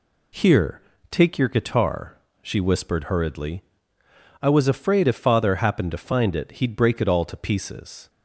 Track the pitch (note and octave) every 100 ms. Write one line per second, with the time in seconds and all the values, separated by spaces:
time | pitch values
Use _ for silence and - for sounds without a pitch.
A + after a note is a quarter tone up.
0 | _ _ _ - G3 C3 D2 - _ _
1 | _ - F3 - C3 A#2 - B2 F#2+ -
2 | - _ _ _ - G#2+ F#2 F2+ - E2+
3 | C#2+ F2+ D#2+ D2 D2 F2 _ _ _ _
4 | _ _ _ _ C#3 D3 C3+ B2+ - G3+
5 | D3+ - B2+ A2+ G#2+ F#2 G#2+ - F2+ E2
6 | - B2+ A2 D#2+ - - B2 G#2+ A#2 A#2
7 | F#2+ F2 E2 - - G2+ - - - -
8 | - _